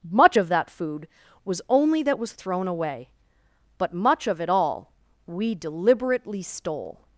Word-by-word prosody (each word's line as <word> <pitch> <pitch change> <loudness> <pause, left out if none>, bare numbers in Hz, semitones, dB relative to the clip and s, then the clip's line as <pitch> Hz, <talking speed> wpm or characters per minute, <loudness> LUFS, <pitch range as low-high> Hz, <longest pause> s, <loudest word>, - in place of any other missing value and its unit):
Much 250 - +8
of 200 -6 +4
that 170 -2 +1
food 155 -2 -8 0.4
was 185 -2 -4
only 305 +5 +4
that 280 -3 +1
was 235 -2 -6
thrown 185 0 -4
away, 155 -8 -5 0.7
but - - -2
much 265 - +2
of 195 -5 -1
it 170 0 -5
all 180 -4 +1 0.4
we 205 +7 -3
deliberately 210 +6 0
stole. 170 -3 -8
185 Hz, 150 wpm, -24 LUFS, 170-240 Hz, 0.7 s, Much